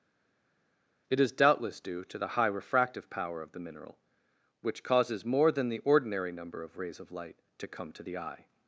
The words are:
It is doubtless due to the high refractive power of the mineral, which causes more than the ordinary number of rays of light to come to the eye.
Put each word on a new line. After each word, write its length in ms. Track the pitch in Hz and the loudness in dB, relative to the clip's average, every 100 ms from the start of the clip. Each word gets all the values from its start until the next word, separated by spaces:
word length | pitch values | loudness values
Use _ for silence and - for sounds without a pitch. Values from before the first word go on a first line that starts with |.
| _ _ _ _ _ _ _ _ _ _ _ | _ _ _ _ _ _ _ _ _ _ _
It 120 | 131 | 2
is 100 | 127 | 2
doubtless 500 | - 139 147 110 - | 6 6 6 -2 -8
due 240 | 95 90 92 | -8 -8 -8
to 120 | 104 | -6
the 160 | 98 | -2
high 140 | 120 110 | 2 2
refractive 640 | 98 - 131 127 107 - | 0 0 2 2 -2 -10
power 300 | - 87 85 | -6 -6 -6
of 120 | 78 | -10
the 80 | 90 | -10
mineral, 380 | 85 78 73 - _ _ _ _ _ _ | -12 -12 -16 -18 _ _ _ _ _ _
which 200 | 117 - | -6 -4
causes 420 | - 127 120 104 | 2 2 2 -2
more 280 | 110 131 160 | 0 4 4
than 160 | 143 123 | 4 -2
the 140 | 113 | -2
ordinary 480 | 135 147 123 98 90 | 4 4 4 -2 -4
number 300 | 87 85 85 | -6 -10 -10
of 160 | 82 92 | -10 -8
rays 220 | 90 82 | -8 -8
of 120 | 90 | -12
light 240 | 90 85 - _ _ | -10 -12 -16 _ _
to 100 | 98 | -12
come 240 | - 82 | -10 -12
to 120 | - | -10
the 120 | 90 90 | -8 -6
eye. 300 | 82 69 _ _ | -8 -12 _ _